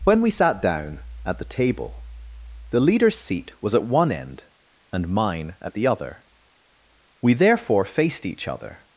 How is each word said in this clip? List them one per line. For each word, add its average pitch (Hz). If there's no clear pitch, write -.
When 226
we 226
sat 165
down 76
at -
the -
table -
the 120
leader's 214
seat -
was 104
at 107
one 135
end 65
and 90
mine 87
at -
the 113
other. 92
We 120
therefore 131
faced -
each -
other. 57